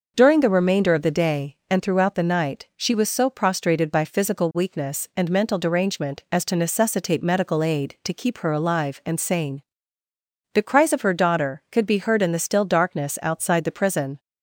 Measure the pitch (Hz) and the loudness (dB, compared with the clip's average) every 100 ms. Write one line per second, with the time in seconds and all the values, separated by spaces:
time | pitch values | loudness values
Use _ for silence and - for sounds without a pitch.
0 | _ - 262 311 262 190 180 196 185 160 | _ 4 6 6 4 4 2 2 2 2
1 | 156 156 165 147 143 _ _ 190 196 185 | 0 0 0 -2 -6 _ _ -2 0 0
2 | 190 - 170 175 147 - - _ - 220 | 0 0 0 0 -2 -6 -16 _ -2 0
3 | 214 - 262 - 190 190 180 165 160 156 | 0 0 -2 0 -2 0 0 0 0 0
4 | 156 - 202 202 170 175 185 - 139 143 | 0 -2 -2 -2 -2 -2 -4 -4 -6 -8
5 | - - 175 185 220 190 170 175 196 - | -8 -4 0 0 0 -2 0 0 0 -2
6 | 143 143 _ 180 - 175 165 - 220 190 | -6 -8 _ -4 -2 -2 -2 0 0 0
7 | - 165 170 185 180 156 160 151 139 - | -2 0 0 0 0 0 0 0 -4 -6
8 | - 175 - - 165 151 170 170 143 135 | -8 -4 -4 -2 -4 -2 0 -2 -2 -6
9 | - 165 - 175 147 139 _ _ _ _ | -6 -4 -2 -2 -4 -8 _ _ _ _
10 | _ _ _ _ _ 214 - 277 320 294 | _ _ _ _ _ -2 2 2 2 2
11 | 202 180 175 170 139 135 _ 240 202 208 | 0 2 0 0 -2 -6 _ -2 0 0
12 | 226 220 175 170 - 202 196 170 175 160 | 0 0 0 -2 0 0 2 2 0 -2
13 | 143 - 160 160 - 170 160 - 196 165 | -6 -4 -6 -4 0 0 0 -2 -2 -2
14 | 135 143 _ _ | -6 -10 _ _